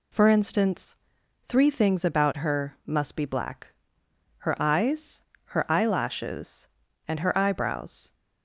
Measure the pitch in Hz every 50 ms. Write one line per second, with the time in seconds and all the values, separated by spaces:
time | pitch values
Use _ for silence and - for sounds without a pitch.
0 | _ _ - - 208 214 214 214 202 - - 208 196 190 185 - - - - _
1 | _ _ _ _ _ _ _ _ _ - - 254 277 294 277 - 214 196 190 175
2 | - 175 - 151 147 147 - 139 147 160 147 143 143 143 - _ _ - 147 151
3 | 147 - - - 147 139 - 127 - - - _ - - _ _ _ _ _ _
4 | _ _ _ _ _ _ _ _ - 170 139 - 151 151 147 165 214 262 311 302
5 | - - - - _ _ _ _ _ _ - 170 - - 156 175 220 233 190 143
6 | 117 127 - - - 87 - 71 - - - - - _ _ _ _ _ _ _
7 | _ - 160 147 165 185 - 190 196 202 190 - 120 113 - 60 - - - -
8 | - - _ _ _ _ _ _